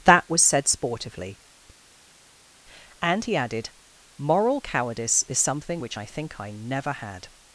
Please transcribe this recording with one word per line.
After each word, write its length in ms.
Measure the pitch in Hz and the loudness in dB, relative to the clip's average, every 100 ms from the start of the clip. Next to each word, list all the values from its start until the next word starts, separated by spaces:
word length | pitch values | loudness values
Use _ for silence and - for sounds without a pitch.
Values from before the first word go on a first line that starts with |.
That 220 | - 175 - | 8 6 6
was 160 | 165 | 2
said 240 | - 143 139 | 4 4 2
sportively, 680 | - 127 113 117 - 92 101 - - - - - - - - - - - - - - - - | -2 -2 -6 -8 -10 -10 -12 -20 -20 -20 -20 -20 -20 -20 -20 -20 -20 -20 -20 -20 -20 -20 -4
and 220 | 175 190 | 0 0
he 120 | 233 | 0
added, 360 | 180 120 113 - - - - - - | 0 0 -4 -6 -16 -20 -20 -20 -6
'Moral 440 | 143 175 226 277 | 2 4 4 0
cowardice 600 | - 139 120 113 113 - | 0 -2 -2 -4 0 0
is 160 | - 131 | 0 0
something 440 | - 143 - 170 | 0 -2 -4 -6
which 180 | 120 - | -6 -8
I 80 | |
think 360 | 104 - 156 - | -8 -8 -8 -10
I 100 | 104 | -12
never 440 | 104 113 135 143 | -10 -6 -4 -4
had.'" 340 | 139 110 92 - - - | -6 -10 -12 -16 -20 -20